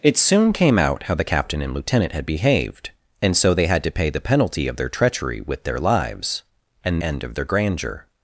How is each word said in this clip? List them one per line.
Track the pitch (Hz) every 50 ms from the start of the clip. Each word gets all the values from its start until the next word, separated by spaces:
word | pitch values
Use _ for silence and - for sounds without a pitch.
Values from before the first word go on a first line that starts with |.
It | - 151 -
soon | - - - 190 208 220 220
came | 208 - 180 151 120 98
out | 78 69 71 - -
how | - 85
the | 78 -
captain | - - 73 - - 82 76
and | 69 67 64
lieutenant | 71 69 - - 120 92 - -
had | 78 69
behaved, | - 80 87 101 139 135 87 60 50 - - - - _ _ _ _ _ _
and | - 95 87
so | - - 95 90
they | 90 85
had | 82 92 82 -
to | 82
pay | - - 80 76
the | 71 76
penalty | - - 131 147 120 78 - 80 69
of | 64 60
their | 64 65 64
treachery | - - 127 127 - - 76 64 58 53
with | 52 - 67 - _
their | - 60
lives, | 64 76 95 117 113 135 117 104 95 - - - - _ _ _ _ _ _ _ _ -
and | 92 87 80
end | - 80 73 67 -
of | 60 58
their | 71 69
grandeur. | - 98 101 104 101 92 - - 57 50 - - _ _ _